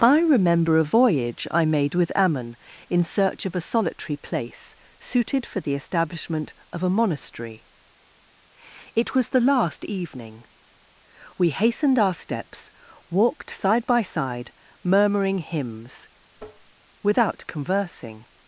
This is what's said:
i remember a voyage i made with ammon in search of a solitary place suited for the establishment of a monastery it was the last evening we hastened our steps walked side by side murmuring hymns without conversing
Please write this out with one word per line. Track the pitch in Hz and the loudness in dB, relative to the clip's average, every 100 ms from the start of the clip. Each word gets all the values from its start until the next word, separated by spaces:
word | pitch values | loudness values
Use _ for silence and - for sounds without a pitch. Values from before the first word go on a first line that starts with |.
i | 233 302 | 6 6
remember | 339 254 180 170 165 160 | 6 4 4 4 4 2
a | |
voyage | 156 226 247 151 120 - - | 4 4 4 4 0 -4 -2
i | 170 | 0
made | 156 151 143 | 2 2 2
with | 175 175 | 0 0
ammon | - 185 143 120 117 - - - | 2 2 0 -4 -12 -20 -20 -2
in | 175 | 0
search | 170 - 196 - | 2 0 0 -2
of | 190 | -4
a | 175 | -4
solitary | - 233 196 - - 147 | -2 0 -2 -6 -8 -8
place | - 151 117 - - - - _ | -4 -4 -4 -10 -14 -16 -20 _
suited | - 240 226 269 | -2 0 0 -2
for | - - | -2 -6
the | 147 | -2
establishment | 139 - 175 165 170 - 160 156 - - | -4 -2 -2 -2 -4 -4 -4 -4 -12 -12
of | 165 | -4
a | 180 | 0
monastery | 196 233 151 - - 117 110 _ _ _ _ _ _ _ _ _ - - - - | 2 0 0 -4 -6 -10 -12 _ _ _ _ _ _ _ _ _ -20 -20 -20 -4
it | - - | -2 0
was | 262 240 | 0 2
the | 254 | 2
last | 240 277 170 - | 4 2 0 -2
evening | - 196 175 127 113 113 - _ _ _ _ _ _ - - - | -6 -6 -6 -8 -12 -16 -20 _ _ _ _ _ _ -20 -20 0
we | 175 | 0
hastened | - 226 - 285 254 | 2 0 2 2 4
our | 196 | 2
steps | 180 - 117 - - - - - - - | 0 -4 -6 -6 -8 -10 -14 -20 -20 -4
walked | 175 233 - - | 2 2 0 -10
side | - - 233 | -2 2 2
by | 240 240 | 2 0
side | 202 170 135 123 120 _ - - | 0 -2 -2 -4 -8 _ -20 -6
murmuring | 175 190 208 202 196 190 | 2 4 4 2 0 -2
hymns | 156 160 123 110 120 - - _ _ _ - - - _ _ _ | -2 -4 -4 -8 -10 -10 -12 _ _ _ -20 -20 -20 _ _ _
without | 202 208 208 - - | 0 2 2 -2 -8
conversing | 151 143 196 185 - 117 110 113 _ | -6 -2 -2 -2 -6 -10 -14 -20 _